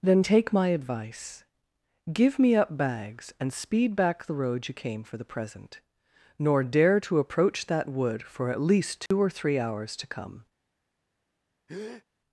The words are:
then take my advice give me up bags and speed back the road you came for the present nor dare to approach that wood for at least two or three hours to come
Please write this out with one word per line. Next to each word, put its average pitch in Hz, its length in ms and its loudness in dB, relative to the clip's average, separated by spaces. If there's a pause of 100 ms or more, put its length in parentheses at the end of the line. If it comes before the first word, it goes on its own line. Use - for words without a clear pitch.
then 185 200 6
take 220 320 4
my 185 140 2
advice 123 760 -6 (680)
give 247 280 4
me 247 180 6
up 156 220 0
bags 117 600 -6
and 135 140 -2
speed 220 440 -2
back 175 280 0
the 147 160 -4
road 123 260 -2
you 131 80 -10
came 110 300 -8
for 113 140 -12
the 110 120 -12
present 101 520 -10 (560)
nor 147 260 2
dare 160 380 4
to 165 180 0
approach 170 480 0
that 160 220 -2
wood 123 340 -2
for - 260 -6
at 123 120 -4
least 180 400 0
two 196 200 0
or 196 80 2
three 143 300 -2
hours 110 380 -6
to - 100 -14
come - 380 -14 (1900)